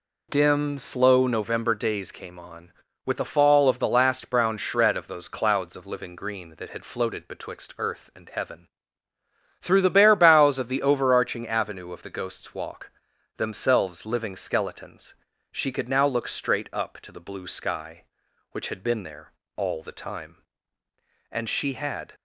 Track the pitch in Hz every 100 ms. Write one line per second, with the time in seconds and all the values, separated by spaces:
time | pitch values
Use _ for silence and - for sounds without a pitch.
0 | _ _ _ 143 147 147 147 143 - 127
1 | 127 127 127 117 107 117 113 107 113 104
2 | 92 - 90 90 87 85 87 _ _ _
3 | - 127 127 147 143 147 139 117 117 120
4 | 131 123 - 123 113 107 - 120 113 92
5 | 87 92 - - 107 101 87 92 98 98
6 | 92 90 101 101 85 80 90 101 - 120
7 | 117 92 - 95 - 90 - - 107 85
8 | - - 87 - 95 82 87 _ _ _
9 | _ _ _ _ _ _ - 190 180 170
10 | 214 196 170 156 147 131 120 131 139 139
11 | 131 127 120 120 117 113 107 95 90 87
12 | 98 98 95 - - 98 85 85 - _
13 | _ _ _ - 110 107 131 123 95 87
14 | 110 117 107 92 - 113 98 - 87 92
15 | - - _ _ _ - 135 131 120 135
16 | 143 123 - - - 104 107 104 92 -
17 | - 90 85 98 90 - 98 82 80 82
18 | _ _ _ _ _ 110 - 101 113 113
19 | 85 76 78 _ _ - 95 82 80 -
20 | 101 95 80 82 _ _ _ _ _ _
21 | _ _ _ 117 113 - 139 127 143 95
22 | 76 _